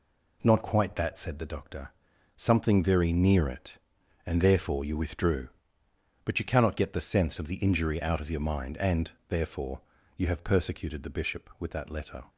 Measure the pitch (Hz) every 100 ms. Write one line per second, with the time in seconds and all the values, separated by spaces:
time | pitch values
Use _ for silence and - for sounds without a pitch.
0 | _ _ _ _ 117 110 - 107 95 -
1 | 82 - - 76 78 76 - 71 67 _
2 | _ _ _ - - 113 - 98 87 92
3 | 85 87 92 98 71 64 - - _ _
4 | _ _ - 85 95 95 - 71 73 78
5 | 80 - 87 71 62 _ _ _ _ _
6 | _ _ - - - 131 110 - 95 85
7 | - 104 82 - 78 92 98 82 80 76
8 | 80 78 76 78 76 73 65 78 95 82
9 | 80 _ _ 85 80 - 65 67 _ _
10 | _ - 87 85 - 95 - - 73 71
11 | 65 - - - - - 85 80 - 76
12 | - 65 -